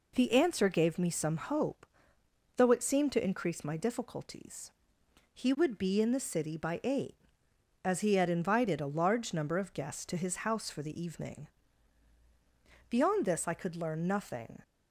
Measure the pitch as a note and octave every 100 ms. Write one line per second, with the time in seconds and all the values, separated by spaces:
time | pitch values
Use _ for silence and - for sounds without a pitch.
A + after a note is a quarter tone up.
0 | _ - B3 B3 F4 - G3 F3 E3 D#3+
1 | F3 - D#3 D#3+ - D4+ G3 - - _
2 | _ _ _ _ _ - B3 A#3+ - C#4
3 | D4 B3 F#3+ F#3 F3 E3 D3 D#3+ D3+ -
4 | - - - - - - - _ _ _
5 | _ _ _ - B3+ C4+ E4+ G3+ F#3+ G3
6 | A3+ C4 - E3 D#3 D#3 E3 E3+ A#3 C4+
7 | - _ _ _ _ _ _ _ F#3+ F3+
8 | G#3 F#3+ F3 E3+ E3+ A3 A#3+ D3+ C#3+ D3
9 | F3 A#3+ A3+ E3 D3 E3+ F#3+ - D3+ -
10 | - F3+ F3+ - G#3+ A3 - - D3 -
11 | E3+ D#3 B2 A#2 D3 _ _ _ _ _
12 | _ _ _ _ _ _ _ - _ A#3+
13 | E4 G#4 G3+ D#3+ - E3+ F#3+ E3+ E3 D#3
14 | F3 G3+ - A#2+ A2+ - - _ _